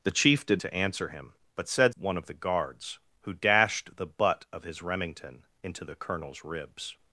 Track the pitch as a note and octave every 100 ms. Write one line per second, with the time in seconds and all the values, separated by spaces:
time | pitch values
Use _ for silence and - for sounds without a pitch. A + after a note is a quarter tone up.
0 | G2 - C#3+ C#3+ - F#2+ - F2+ G2 -
1 | D#2+ D2+ C2+ _ _ - - - B2+ -
2 | G2 F2+ - D2+ F#2+ F2+ C#2 - - -
3 | _ _ - F2+ G#2 G#2+ A2 - - -
4 | F2+ - G2+ E2 - E2+ E2+ D#2+ F2 F#2
5 | E2+ D2+ - B1+ _ _ F#2 E2+ D#2 D2
6 | - E2+ D2+ C#2+ D#2 D#2+ D2 - - -
7 | _